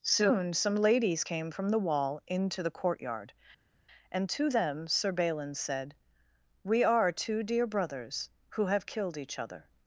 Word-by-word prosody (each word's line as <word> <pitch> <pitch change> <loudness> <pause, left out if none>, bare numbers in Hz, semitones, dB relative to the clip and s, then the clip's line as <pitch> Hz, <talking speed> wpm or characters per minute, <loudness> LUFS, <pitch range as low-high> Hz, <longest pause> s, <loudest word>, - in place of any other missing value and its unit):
Soon 195 -4 +4
some 205 +5 +2
ladies 215 -5 +4
came 165 -1 -4
from 195 +5 -2
the 220 -1 +2
wall 145 -3 0
into 185 0 -2
the 165 - -1
courtyard, 125 - -4 0.8
and 185 +1 -1
to 295 - 0
them 165 - 0
Sir 195 +4 +2
Balin 160 -5 -1
said: 140 0 -4 0.7
"We 225 +4 +3
are 225 -6 +5
two 220 +5 -2
dear 235 +2 +1
brothers 145 - -4 0.2
who 215 - 0
have 200 0 0
killed 185 -8 -4
each 140 - -8
other. - - -9
185 Hz, 160 wpm, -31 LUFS, 155-210 Hz, 0.8 s, are